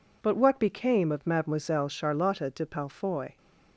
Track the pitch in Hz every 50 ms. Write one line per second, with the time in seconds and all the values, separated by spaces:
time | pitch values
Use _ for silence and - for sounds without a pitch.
0 | _ _ _ _ - 214 202 202 254 269 269 - 226 196 - - - 254 247 208
1 | 175 156 151 143 - 165 165 165 156 151 151 151 - - 160 151 143 143 - -
2 | - 151 147 147 175 196 190 - 151 139 - - 160 156 - 151 143 139 - -
3 | - 196 180 143 127 - - _ _ _ _ _ _ _ _